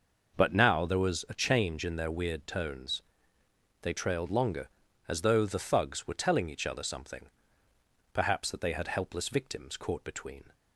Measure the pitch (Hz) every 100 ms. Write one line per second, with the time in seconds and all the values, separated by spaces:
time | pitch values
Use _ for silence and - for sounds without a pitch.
0 | _ _ _ - - 95 117 80 87 92
1 | 95 87 - - - 127 101 76 87 82
2 | 80 82 87 80 - 95 80 65 65 -
3 | _ _ _ _ _ _ _ _ 87 -
4 | 98 87 85 107 127 73 65 _ _ _
5 | - 82 110 113 104 95 - 123 73 -
6 | - 85 - 156 85 69 - 65 71 67
7 | 67 - - _ _ _ _ _ _ _
8 | _ - - 95 - - 87 82 87 -
9 | 92 85 - 139 - - 65 - - 85
10 | - - 67 69 - _ _